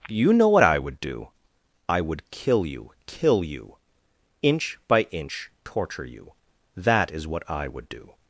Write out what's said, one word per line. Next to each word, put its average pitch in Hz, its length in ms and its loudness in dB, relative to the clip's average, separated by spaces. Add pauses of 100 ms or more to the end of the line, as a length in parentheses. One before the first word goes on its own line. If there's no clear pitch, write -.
you 117 260 2
know 226 160 6
what 202 140 6
I 80 160 4
would 69 220 -8
do? 60 300 -8 (600)
I 87 120 2
would 80 300 -6
kill 113 340 0
you 62 260 -12 (160)
kill 123 360 2
you 64 340 -12 (640)
inch 151 340 0 (100)
by 113 240 4
inch - 380 -10 (140)
torture - 420 -8
you. 58 280 -18 (420)
That 101 360 2
is 78 180 -8
what 80 200 -8
I 73 200 -6
would 62 200 -14
do." 50 280 -18 (140)